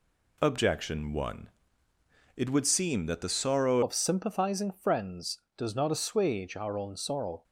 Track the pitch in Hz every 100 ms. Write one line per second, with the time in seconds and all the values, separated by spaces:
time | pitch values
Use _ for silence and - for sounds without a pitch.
0 | _ _ _ _ 147 120 107 78 - 78
1 | 76 76 64 50 50 _ _ _ _ _
2 | _ _ _ - 127 143 - - 185 117
3 | 80 85 90 - 131 139 131 123 120 -
4 | - 185 214 185 190 196 202 - - 143
5 | 98 90 85 - _ - 117 110 151 156
6 | - 220 190 104 92 95 107 104 101 95
7 | - 143 104 82 _